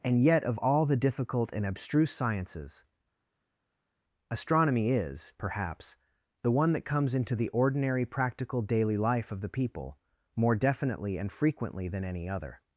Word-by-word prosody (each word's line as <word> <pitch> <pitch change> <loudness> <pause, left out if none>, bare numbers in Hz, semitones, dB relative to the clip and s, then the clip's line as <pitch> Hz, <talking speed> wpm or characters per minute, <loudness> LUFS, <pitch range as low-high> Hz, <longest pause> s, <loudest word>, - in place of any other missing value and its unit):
And 125 -1 +4
yet 160 +1 +6
of 120 -2 -1
all 140 +7 +4
the 145 -1 +3
difficult 125 -2 0
and 105 -1 -2
abstruse 145 +11 +1
sciences, 95 - -3 1.4
astronomy 125 -1 +3
is, 90 - -2
perhaps, - - -5 0.5
the 120 - +2
one 155 +6 +4
that 155 - -1
comes 145 -3 0
into 125 -2 0
the 115 -1 -1
ordinary 130 0 +2
practical 125 0 -2
daily 110 -1 +1
life 115 +1 +1
of 100 -2 -7
the 105 - -5
people 80 - -5 0.4
more 115 0 +4
definitely 125 -6 0
and 100 0 -5
frequently 115 -11 -1
than 95 +2 -5
any 90 -1 -6
other. 70 -10 -8
120 Hz, 150 wpm, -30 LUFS, 100-135 Hz, 1.4 s, yet